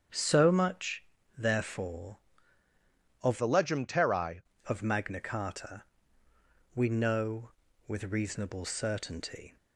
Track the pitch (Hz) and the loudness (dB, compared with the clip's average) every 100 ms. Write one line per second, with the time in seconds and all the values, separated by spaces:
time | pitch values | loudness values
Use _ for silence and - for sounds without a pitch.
0 | _ - - 151 165 185 185 180 - - | _ -4 4 8 8 6 2 0 -8 -8
1 | - _ _ - 113 110 - - 90 85 | -14 _ _ -2 2 2 0 -6 -6 -6
2 | 90 104 _ _ _ _ _ _ _ _ | -12 -16 _ _ _ _ _ _ _ _
3 | _ _ 127 110 117 165 151 151 120 175 | _ _ 0 2 4 4 4 -2 0 2
4 | 151 95 85 90 _ _ - 113 110 104 | 4 2 0 -6 _ _ -6 -4 0 0
5 | - 92 - 113 98 - - 95 - _ | -2 -8 -6 -4 -4 -6 -12 -14 -18 _
6 | _ _ _ _ _ _ _ 123 120 113 | _ _ _ _ _ _ _ 0 0 2
7 | 113 113 110 113 117 _ _ _ - 104 | 2 2 -2 -6 -10 _ _ _ -8 -6
8 | 98 107 104 - 101 95 90 - 110 104 | -2 -2 -2 -4 -6 -6 -8 -4 -2 -4
9 | - 82 - - - _ _ | -6 -8 -10 -14 -18 _ _